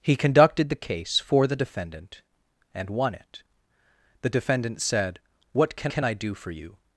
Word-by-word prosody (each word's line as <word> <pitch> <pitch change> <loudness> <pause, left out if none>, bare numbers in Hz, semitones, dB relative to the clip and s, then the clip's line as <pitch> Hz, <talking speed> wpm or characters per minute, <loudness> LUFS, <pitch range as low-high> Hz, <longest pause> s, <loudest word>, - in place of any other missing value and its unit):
He 150 -4 +3
conducted 150 +3 +6
the - - -5
case 85 - -1
for 135 -1 +3
the 140 +1 -2
defendant 90 - -8 0.5
and 95 +1 -8
won 125 +4 -1
it. - - -18 0.8
The - - -1
defendant 120 -4 -2
said, 95 -3 -1 0.3
"What 155 +4 +1
can 150 -2 -5
can 145 -2 -2
I 115 - +1
do 105 -1 -6
for 90 - -12
you?" 85 +4 -14
125 Hz, 170 wpm, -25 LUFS, 100-140 Hz, 0.8 s, conducted